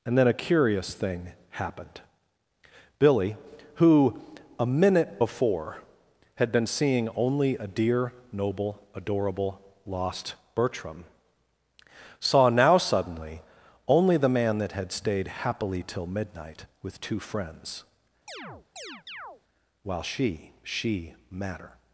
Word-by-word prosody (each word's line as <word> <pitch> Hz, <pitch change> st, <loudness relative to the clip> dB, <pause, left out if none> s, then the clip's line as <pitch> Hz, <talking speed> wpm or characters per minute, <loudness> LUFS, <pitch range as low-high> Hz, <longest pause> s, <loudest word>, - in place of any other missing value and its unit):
And 120 Hz, +1 st, 0 dB
then 130 Hz, -1 st, +7 dB
a 120 Hz, -, +5 dB
curious 110 Hz, -, +1 dB
thing 90 Hz, -3 st, -6 dB, 0.2 s
happened. -, -, -9 dB, 1.0 s
Billy, 135 Hz, -8 st, +5 dB, 0.4 s
who, 150 Hz, -8 st, +6 dB, 0.4 s
a 120 Hz, -, +1 dB
minute 165 Hz, +6 st, +3 dB
before, -, -, -1 dB, 0.6 s
had 120 Hz, -2 st, 0 dB
been 120 Hz, -1 st, +3 dB
seeing 125 Hz, -2 st, +1 dB
only 135 Hz, +3 st, +1 dB
a 105 Hz, -, -9 dB
dear, 120 Hz, +5 st, 0 dB, 0.2 s
noble, 100 Hz, +1 st, -4 dB
adorable, 100 Hz, 0 st, -4 dB, 0.3 s
lost 90 Hz, -1 st, -6 dB, 0.2 s
Bertram, 80 Hz, +2 st, -3 dB, 1.2 s
saw 135 Hz, -3 st, +6 dB
now 125 Hz, +10 st, +7 dB
suddenly 85 Hz, -, -3 dB, 0.5 s
only 175 Hz, +1 st, +6 dB
the 140 Hz, -4 st, +3 dB
man 120 Hz, -4 st, +1 dB
that 105 Hz, -2 st, -4 dB
had 95 Hz, -2 st, -7 dB
stayed 100 Hz, -2 st, -2 dB
happily 95 Hz, -2 st, -4 dB
till 90 Hz, -2 st, -8 dB
midnight 90 Hz, -5 st, -9 dB, 0.2 s
with -, -, -12 dB
two -, -, -5 dB
friends, -, -, -9 dB, 2.0 s
while -, -, -6 dB
she 105 Hz, -, -4 dB
she 95 Hz, -, -4 dB
"Matter! 90 Hz, -8 st, -10 dB
105 Hz, 110 wpm, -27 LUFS, 95-125 Hz, 2.0 s, then